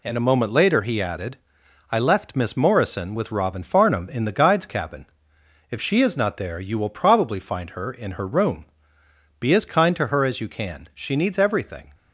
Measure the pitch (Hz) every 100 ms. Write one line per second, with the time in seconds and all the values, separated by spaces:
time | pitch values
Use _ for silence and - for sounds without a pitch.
0 | 101 117 120 131 110 123 190 135 104 110
1 | 90 82 104 - _ _ _ _ _ 113
2 | 127 202 - 135 113 - 156 208 117 -
3 | 90 110 110 107 95 92 90 190 214 101
4 | 87 120 107 95 160 202 - 107 80 73
5 | - _ _ _ _ _ _ 113 - 220
6 | 262 147 107 - 92 85 95 110 104 -
7 | 185 226 139 101 - 92 87 - 104 127
8 | 107 92 95 147 202 73 - _ _ _
9 | _ _ _ _ 123 190 - - 165 175
10 | 127 143 135 117 107 - 101 78 69 -
11 | - 139 190 190 202 208 - 69 69 _
12 | _